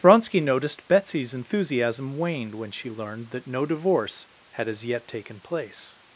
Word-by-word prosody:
Vronsky 195 +1 +9
noticed 150 +1 0
Betsy's 170 -9 +4
enthusiasm 135 - -1
waned 150 -11 -2
when 110 -1 -8
she 125 +5 -6
learned 110 +1 -8
that 125 +2 -8
no 130 +2 -1
divorce 165 +3 +1 0.3
had 115 - -4
as 110 0 -4
yet 120 0 -3
taken 110 -1 -10
place. - - -6
130 Hz, 155 wpm, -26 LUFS, 115-165 Hz, 0.3 s, Vronsky